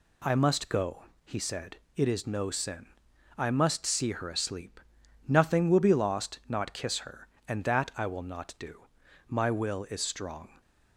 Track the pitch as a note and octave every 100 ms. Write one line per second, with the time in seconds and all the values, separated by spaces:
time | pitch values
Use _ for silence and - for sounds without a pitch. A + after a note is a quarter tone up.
0 | _ _ C3+ B2+ C#3+ C#3+ - G#2 F#2 -
1 | - _ - A2 - F#2 E2+ - _ -
2 | C3 G#2+ - G#2 G2 - - F2+ G2+ _
3 | _ _ _ - A#2+ C3 D#3+ - - -
4 | A#2+ G2+ F2 E2+ - F#2 F2 - - _
5 | - - - D3 D#3+ E3+ E3+ F3+ G3 D3+
6 | G#2 G2 - - - A2+ G2 - A#2+ -
7 | - - - _ - G#2+ G2 B2 C#3 -
8 | G#2 F#2 F2+ F2 E2+ - D#2+ - - _
9 | - - _ A#2 A#2 A2 G#2+ G2 G#2 G2
10 | - - F#2 D#2 F2 - _ _ _